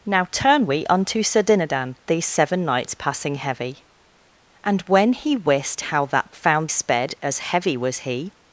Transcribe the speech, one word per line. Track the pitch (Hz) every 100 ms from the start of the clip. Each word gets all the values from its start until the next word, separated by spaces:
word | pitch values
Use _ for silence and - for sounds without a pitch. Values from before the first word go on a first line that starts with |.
Now | 208 190 180
turn | - 269 294
we | 185 143 -
unto | 185 190 220
Sir | 208 220
Dinadan, | 202 208 156 135 127 127 -
these | 165
seven | - - 151 180
knights | 165 127 120
passing | - 143 139 147
heavy. | 143 139 123 123 135 _ _ _ _ _ _ _ _
And | 208 196
when | - 196 220
he | 247 302
wist | 269 151 139 - -
how | - 151 143
that | 139 -
found | - 170 156 160
sped, | - - 120 135 -
as | 143 135
heavy | - 180 185 127
was | 127 127
he. | 135 123 180 _ _